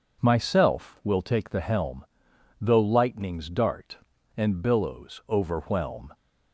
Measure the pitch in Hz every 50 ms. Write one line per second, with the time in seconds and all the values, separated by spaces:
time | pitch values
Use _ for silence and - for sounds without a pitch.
0 | _ _ _ _ - 120 120 117 - - - 190 180 107 65 - - - - _
1 | _ 104 101 92 - - 123 110 92 - - 95 90 - 113 101 82 65 65 65
2 | - _ _ _ _ _ _ _ _ _ _ _ 104 107 117 113 107 104 113 120
3 | 123 127 - - 98 92 87 82 76 82 87 107 117 98 - - - _ - -
4 | _ _ _ _ _ _ _ - 110 107 98 87 87 120 123 110 95 69 64 73
5 | 69 - - - _ - 113 101 98 78 85 80 - - 104 92 78 65 - 57
6 | 60 - - _ _ _ _ _ _ _